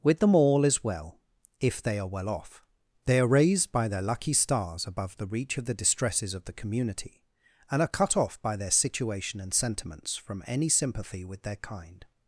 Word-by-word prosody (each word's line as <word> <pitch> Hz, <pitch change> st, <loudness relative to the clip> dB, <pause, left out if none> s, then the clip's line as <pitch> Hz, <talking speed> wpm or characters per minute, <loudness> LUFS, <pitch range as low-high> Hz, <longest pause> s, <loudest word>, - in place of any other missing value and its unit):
With 155 Hz, +2 st, +3 dB
them 205 Hz, -3 st, +6 dB
all 140 Hz, -2 st, +6 dB
is 140 Hz, -3 st, +3 dB
well, 80 Hz, -6 st, -7 dB, 0.4 s
if 130 Hz, -, -1 dB
they 105 Hz, -4 st, -2 dB
are 95 Hz, -, -6 dB
well 95 Hz, +1 st, -7 dB
off. 105 Hz, -, -9 dB, 0.4 s
They 130 Hz, 0 st, +4 dB
are 125 Hz, -, +4 dB
raised 160 Hz, +8 st, +4 dB
by 115 Hz, -2 st, 0 dB
their 100 Hz, -2 st, -5 dB
lucky 120 Hz, +8 st, -3 dB
stars 100 Hz, -, +2 dB
above 95 Hz, +1 st, -8 dB
the 105 Hz, -, -8 dB
reach 115 Hz, +8 st, -5 dB
of 135 Hz, -, -6 dB
the 125 Hz, -1 st, -4 dB
distresses 105 Hz, -5 st, +1 dB
of 95 Hz, -, -12 dB
the -, -, -13 dB
community, 110 Hz, -2 st, -6 dB, 0.5 s
and 145 Hz, +4 st, +2 dB
are -, -, +1 dB
cut 195 Hz, 0 st, +1 dB
off -, -, -1 dB
by 110 Hz, -2 st, -3 dB
their 100 Hz, -2 st, -8 dB
situation 105 Hz, -6 st, +1 dB
and 95 Hz, -1 st, -12 dB
sentiments 100 Hz, -11 st, -1 dB
from 95 Hz, -4 st, -10 dB
any 140 Hz, +7 st, -2 dB
sympathy 110 Hz, -, 0 dB
with 95 Hz, +1 st, -14 dB
their 105 Hz, -1 st, -8 dB
kind. 95 Hz, -3 st, -15 dB
110 Hz, 200 wpm, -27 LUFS, 95-135 Hz, 0.5 s, them